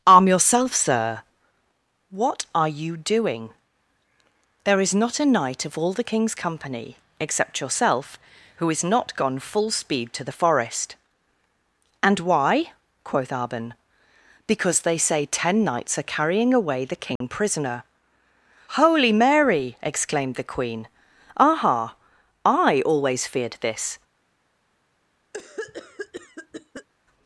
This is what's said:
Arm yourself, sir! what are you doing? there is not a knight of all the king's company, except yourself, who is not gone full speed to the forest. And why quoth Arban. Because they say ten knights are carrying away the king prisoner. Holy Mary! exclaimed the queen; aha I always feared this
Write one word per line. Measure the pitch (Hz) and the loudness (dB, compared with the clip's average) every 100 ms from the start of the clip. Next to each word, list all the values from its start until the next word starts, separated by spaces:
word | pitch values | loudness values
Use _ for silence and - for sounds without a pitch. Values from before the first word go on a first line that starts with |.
| - | 10
Arm | 190 190 | 8 8
yourself, | 185 - 240 254 | 4 4 2 2
sir! | - - 123 113 110 _ _ _ _ _ _ _ _ _ | 0 0 0 0 -6 _ _ _ _ _ _ _ _ _
what | 190 254 - - | -4 -4 -4 -4
are | 165 156 | -2 -2
you | 147 165 165 | -2 -8 -8
doing? | 156 220 202 113 113 - _ _ _ _ _ _ _ _ _ _ | -2 0 0 -4 -10 -18 _ _ _ _ _ _ _ _ _ _
there | - 196 | 2 2
is | 190 | 2
not | 196 233 - | 0 0 0
a | |
knight | 294 220 135 131 | 2 2 0 -6
of | 156 - | -8 -4
all | 170 | -2
the | 190 | -2
king's | 233 220 220 | -2 -2 -2
company, | - 175 160 135 120 113 - _ _ | -4 -6 -6 -10 -10 -12 -18 _ _
except | 151 - 185 - | -4 -2 -2 -2
yourself, | 139 - 226 127 - - _ - - | -6 0 2 2 -2 -20 _ -20 -20
who | - 165 | -4 -2
is | 156 | 0
not | 170 240 - | 0 0 -2
gone | - 139 131 | -4 -4 -4
full | - 208 214 | -4 -2 -2
speed | - - 143 117 | -4 -4 -4 -4
to | - | -10
the | 127 | -12
forest. | - 170 143 117 - - - _ _ _ _ _ _ _ _ _ _ | 0 2 2 0 -6 -10 -12 _ _ _ _ _ _ _ _ _ _
And | 196 196 | 0 0
why | 170 160 143 247 339 _ _ _ | 2 2 2 0 -2 _ _ _
quoth | - 143 127 | -4 -4 -4
Arban. | 131 120 120 117 - _ _ _ _ _ _ - | -6 -6 -8 -10 -14 _ _ _ _ _ _ -4
Because | - 180 160 | -2 0 0
they | 170 165 | 0 0
say | - 160 143 | 0 -2 -2
ten | - 170 214 | -2 0 2
knights | 190 120 - - | 0 -2 -4 -6
are | |
carrying | - - 156 196 240 | -6 -4 -2 0 2
away | 254 170 131 | 2 0 -4
the | 131 | -4
king | 175 - 127 127 | -8 -8 -8 -8
prisoner. | - 104 - 135 123 - _ _ _ _ _ _ _ - | -4 -2 -2 -4 -6 -12 _ _ _ _ _ _ _ -8
Holy | - 320 320 247 | 4 4 6 4
Mary! | 214 247 302 277 165 127 - | 4 6 6 4 2 -2 -6
exclaimed | - - - 147 135 123 | -6 -6 -2 -2 -2 -6
the | |
queen; | - - 120 113 110 _ _ _ _ - | -6 -4 -4 -6 -12 _ _ _ _ 2
aha | 285 320 202 123 113 - _ _ _ _ 190 | 4 4 2 0 -2 -10 _ _ _ _ 0
I | 285 320 143 143 | 2 2 2 2
always | 151 139 127 - | 0 0 -2 -4
feared | 139 117 - | -6 -6 -6
this | 117 107 - - _ _ _ _ _ _ _ _ _ _ _ _ _ 381 - - - - - - - - - - - - _ 285 _ _ _ _ | -6 -6 -10 -12 _ _ _ _ _ _ _ _ _ _ _ _ _ -20 -14 -14 -12 -14 -18 -16 -14 -14 -18 -20 -18 -20 _ -20 _ _ _ _